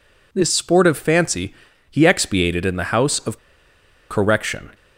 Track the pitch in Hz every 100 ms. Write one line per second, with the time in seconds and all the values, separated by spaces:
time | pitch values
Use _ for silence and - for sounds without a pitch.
0 | _ _ _ 190 170 - - 175 180 143
1 | - 165 170 90 92 - _ _ _ -
2 | 160 190 - 95 87 87 92 90 87 113
3 | 143 - - - _ _ _ _ _ _
4 | _ - 101 107 - - - - _